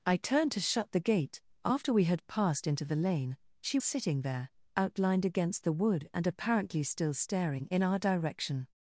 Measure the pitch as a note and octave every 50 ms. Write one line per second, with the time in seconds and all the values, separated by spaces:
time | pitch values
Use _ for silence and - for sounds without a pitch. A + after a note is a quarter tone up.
0 | _ F#3 F3+ F3 - - B3+ D4 D#4+ D4 - G3+ E3 - - A#3+ A3 _ - F3+
1 | E3+ - A3 F#3 C#3+ - - - _ - - _ _ - B3 C#4+ - - A#3+ G#3+
2 | F3+ E3 F3+ E3 _ - - A3 G#3 F3+ D3 - - D#3 D3 C#3 D3 D3 D#3 D3+
3 | E3 F#3+ F3+ D3 C3 B2+ C3 _ - - - _ - - - C4+ - - - C4+
4 | - F#3 D3 C3+ C3 C3+ C3 B2+ B2+ - _ - - _ _ F#3+ F#3+ F#3 - -
5 | F#3+ F#3 F#3+ F#3+ F3+ F#3+ F3 F#3+ F3 E3+ F#3+ - - F3 D#3 D#3+ G3+ A3+ G3 D3+
6 | C#3 - - F3+ E3+ F3+ E3 - - A3+ A#3 G#3+ F#3+ F#3+ - D#3 C#3+ - - -
7 | E3+ D3+ C#3+ - - - G3+ F#3 F3+ D#3+ C#3 C3+ C3+ - F#3 F#3 F#3+ F#3 F#3+ G3
8 | - G3 F#3 F3 E3 D3+ - - - - C#3 C3 C3 - _ _ _ _